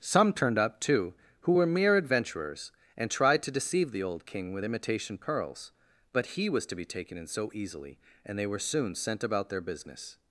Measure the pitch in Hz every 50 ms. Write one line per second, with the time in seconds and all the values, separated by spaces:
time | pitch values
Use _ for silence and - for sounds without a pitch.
0 | - - - 180 214 208 190 - 143 123 113 107 107 113 - _ - - 147 110
1 | 90 87 - _ - _ _ _ - 170 175 175 175 165 170 185 196 208 202 196
2 | 165 127 131 123 110 - - 82 76 73 73 - - - _ _ _ _ _ -
3 | 113 110 - - 139 135 143 - - - 131 139 - - - 185 175 139 110 101
4 | 95 92 87 82 - - - 101 92 90 95 98 98 110 117 110 - - 113 104
5 | - - 104 92 - - 156 127 87 69 65 - - - _ _ _ _ _ _
6 | _ _ - 127 123 - - 175 202 214 156 113 - - 104 87 85 - - 92
7 | 87 - 90 87 82 78 - 110 107 110 - 107 101 92 85 76 69 69 69 _
8 | _ _ _ _ _ - 101 101 104 101 101 98 - - - 160 131 98 87 -
9 | - 113 110 101 - 110 107 101 98 - 98 92 85 95 85 76 - - 65 -
10 | - - - _ _ _